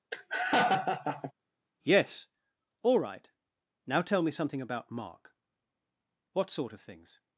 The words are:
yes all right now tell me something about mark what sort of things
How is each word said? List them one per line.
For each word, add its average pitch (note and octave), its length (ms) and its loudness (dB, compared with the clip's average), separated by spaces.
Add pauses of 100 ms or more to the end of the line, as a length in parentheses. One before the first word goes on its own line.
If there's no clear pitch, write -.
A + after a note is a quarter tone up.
(1800)
yes - 440 2 (560)
all A#3 160 4
right G2+ 320 -8 (560)
now C#3+ 140 2
tell F#3 200 2
me D#3+ 120 0
something C#3+ 280 -4
about A#2+ 300 -8
mark A2+ 420 -12 (1000)
what F#3 180 -2
sort A#2+ 220 -4
of G2+ 80 -18
things - 400 -20 (160)